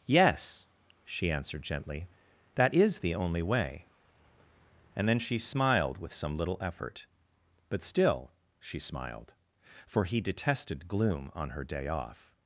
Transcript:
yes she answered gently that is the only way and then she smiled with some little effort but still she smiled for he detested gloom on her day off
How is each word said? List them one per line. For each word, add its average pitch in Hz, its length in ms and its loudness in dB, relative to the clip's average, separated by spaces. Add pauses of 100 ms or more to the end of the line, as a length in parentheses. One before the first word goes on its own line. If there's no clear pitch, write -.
yes - 600 4 (380)
she - 260 -2
answered 76 300 -4
gently 76 460 -6 (480)
that 131 180 4
is 190 260 4
the 85 160 0
only 85 260 0
way 85 440 -2 (1080)
and 101 120 2
then 117 120 4
she 117 180 -2
smiled 117 600 2
with - 160 -10
some 76 240 -2
little 87 220 0
effort - 460 -8 (640)
but 98 120 -2
still 82 500 2 (280)
she - 200 -8
smiled 62 540 -8 (540)
for 107 160 2
he 107 180 0
detested 98 640 -4
gloom 95 460 0
on 73 180 -6
her 69 120 -6
day 69 240 -6
off 65 460 -6 (120)